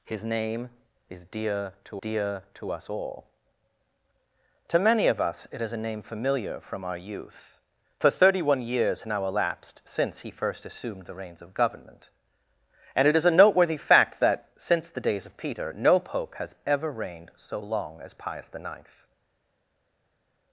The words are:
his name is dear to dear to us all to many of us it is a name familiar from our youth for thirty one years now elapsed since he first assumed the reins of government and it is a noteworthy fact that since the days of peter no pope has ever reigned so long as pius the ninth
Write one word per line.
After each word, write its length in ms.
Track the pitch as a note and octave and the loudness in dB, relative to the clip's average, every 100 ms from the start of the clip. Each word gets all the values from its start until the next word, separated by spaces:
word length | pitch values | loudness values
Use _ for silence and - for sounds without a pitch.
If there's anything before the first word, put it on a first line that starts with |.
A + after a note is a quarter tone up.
his 220 | - A2 | -8 -6
name 440 | A2 A2+ A2 A2+ B2 _ _ _ _ | -4 -4 -4 -6 -8 _ _ _ _
is 160 | F#2 | -18
dear 480 | F2 A2 A2 G2+ G2 F#2 | -10 -6 -4 -4 -6 -12
to 160 | - | -14
dear 480 | G2+ A2+ A2 G2+ G2+ - | -10 -4 -2 -2 -4 -10
to 160 | - G2+ | -12 -8
us 180 | E2 - | -8 -6
all 380 | G#2 D2+ - _ _ _ _ _ _ _ _ _ _ _ _ _ _ - | -6 -6 -10 _ _ _ _ _ _ _ _ _ _ _ _ _ _ 0
to 100 | F3 | 2
many 300 | G3+ A3+ D#3+ | 4 4 2
of 120 | G2+ | 2
us 280 | F2+ - - | -2 -2 -12
it 80 | A#2+ | -6
is 120 | A2+ | -4
a 60 | A2+ | -2
name 240 | A2+ G#2+ | -4 -6
familiar 580 | - G#2+ C3 C#3 F#2+ C#2+ | -8 -4 -2 -2 -4 -8
from 240 | - G2 | -8 -8
our 120 | F#2 F2+ | -6 -6
youth 640 | F#2+ G2 A1 - - _ _ _ _ _ | -8 -10 -10 -18 -20 _ _ _ _ _
for 100 | D3 | 2
thirty 320 | - F#3+ F#3+ | 6 4 6
one 220 | D3 C3+ | 2 0
years 400 | A#2+ B2 G#2+ F#2 A2+ | 0 0 2 0 -4
now 180 | G#2 | -2
elapsed 580 | G2 G2+ F2+ F2+ - - | -2 0 -2 -4 -12 -18
since 380 | - - A#2+ - | -8 -2 -2 -4
he 100 | A2+ | -12
first 340 | - G#2+ F#2 G2 | -4 -4 -4 -12
assumed 400 | - A#2+ F#2+ F#2 | -8 -8 -8 -12
the 80 | |
reins 280 | F2+ F#2 F2 | -12 -12 -14
of 120 | F2 | -12
government 560 | G#2 A#2 - - - - _ _ _ _ _ _ _ - - | 0 0 -2 -18 -20 -20 _ _ _ _ _ _ _ -4 4
and 100 | C#3 | 4
it 80 | |
is 100 | D#3 | 6
a 60 | E3+ | 6
noteworthy 460 | E3 G#3 - E3+ D#3 | 8 8 8 2 0
fact 420 | - D3 A2+ - | 6 6 6 2
that 300 | A#2 G2+ _ - | 2 2 _ -16
since 340 | - E3+ D#3+ | 0 0 0
the 100 | C3 | -2
days 260 | A2+ G2+ F#2 | 0 -2 -6
of 100 | - | -8
peter 360 | D3+ A2 D#2+ | -8 -4 -6
no 280 | F2 C3 F3+ | 2 4 4
pope 340 | - G2+ D#2+ - | 2 -6 -6 -8
has 180 | F2 - - | -10 -8 -2
ever 240 | C#3+ D#3 | -2 -2
reigned 400 | A2+ G2 E2+ E2+ - | -6 -8 -8 -18 -20
so 240 | - G#2+ | -8 -8
long 400 | G#2 G#2+ D#2+ D#2+ | -4 -4 -4 -10
as 120 | C#2+ | -14
pius 360 | - - D#2 - | -10 -10 -10 -10
the 100 | E2 | -10
ninth 480 | F2 D2 - - _ _ _ _ _ _ _ _ _ _ _ _ _ _ _ | -10 -12 -18 -20 _ _ _ _ _ _ _ _ _ _ _ _ _ _ _